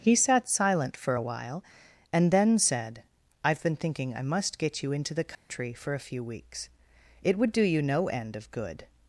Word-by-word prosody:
He 230 +1 +6
sat 255 0 +5
silent 190 - +2
for 130 - -1
a 120 - -1
while, 120 +8 -7 0.5
and 170 +1 +4
then 210 +4 +6
said, 115 - +2 0.4
"I've 155 +1 +2
been 170 -2 0
thinking 135 -5 -4
I 130 - -7
must 195 +9 -1
get 155 -1 -3
you 140 0 -2
into 145 +2 -4
the 165 0 -2
country 120 -1 -9
for 145 +4 -6
a 140 - -7
few 125 -2 -7
weeks. 110 - -10 0.5
It 195 +2 +2
would 245 -1 +2
do 225 0 +3
you 165 -7 +3
no 145 +6 +1
end 110 -3 -6
of 105 - -16
good." - - -9
150 Hz, 205 wpm, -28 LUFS, 125-190 Hz, 0.5 s, He